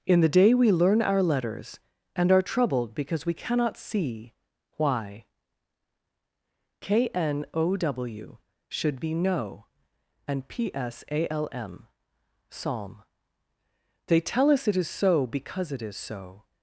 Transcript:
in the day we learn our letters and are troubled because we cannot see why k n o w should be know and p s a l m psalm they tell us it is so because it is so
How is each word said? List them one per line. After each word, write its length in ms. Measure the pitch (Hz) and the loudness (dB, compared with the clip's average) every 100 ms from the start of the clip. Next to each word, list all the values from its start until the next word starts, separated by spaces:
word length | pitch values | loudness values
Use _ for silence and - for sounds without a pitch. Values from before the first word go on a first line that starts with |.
in 160 | - 175 | 4 4
the 80 | 160 | 6
day 240 | 180 202 | 6 6
we 180 | 247 240 | 6 4
learn 300 | 170 180 220 | 4 4 4
our 200 | - 196 | 2 2
letters 580 | 180 139 117 107 107 - _ _ _ | 2 0 -2 -8 -12 -18 _ _ _
and 160 | - 175 | -2 4
are 100 | 190 | 4
troubled 520 | 185 240 240 135 117 | 4 0 2 2 -2
because 300 | - 139 160 | -6 -4 -2
we 80 | 170 | -4
cannot 440 | 170 - 240 240 - | -6 -2 0 0 -4
see 560 | - 214 147 113 113 _ _ _ _ - | -4 -2 -2 -4 -12 _ _ _ _ -2
why 480 | 151 123 104 101 _ _ _ _ _ _ _ _ _ _ _ _ _ _ _ _ | 0 0 -4 -14 _ _ _ _ _ _ _ _ _ _ _ _ _ _ _ _
k 300 | - 214 254 | 0 0 2
n 320 | 185 156 143 - | 0 -2 -2 -4
o 240 | 160 165 | -2 0
w 600 | 190 160 123 123 107 104 - _ _ _ | 0 -2 -2 -6 -6 -12 -18 _ _ _
should 300 | - 156 131 | -4 -4 -2
be 140 | 160 | -4
know 520 | 160 185 175 104 82 _ _ _ _ _ _ - | 0 0 -2 -4 -10 _ _ _ _ _ _ -6
and 200 | 139 - | -6 -6
p 240 | - 233 | -4 -4
s 300 | 143 123 - - | -2 -6 -8 -6
a 160 | 151 165 | -2 -2
l 200 | 156 151 | -2 -4
m 360 | 127 104 85 113 _ _ _ _ _ _ | -6 -8 -10 -18 _ _ _ _ _ _
psalm 540 | - 151 120 98 104 _ _ _ _ _ _ _ _ _ _ - | -8 -6 -6 -8 -14 _ _ _ _ _ _ _ _ _ _ 0
they 140 | 165 | 0
tell 280 | - 226 285 | 2 2 4
us 180 | 277 - | 4 2
it 100 | 185 | 0
is 120 | 160 | -2
so 380 | - 190 165 123 | 0 2 2 0
because 460 | 135 - 190 170 | -4 -6 -8 -6
it 100 | 131 | -6
is 140 | 110 - | -8 -10
so 480 | - 104 92 98 _ _ | -10 -10 -10 -18 _ _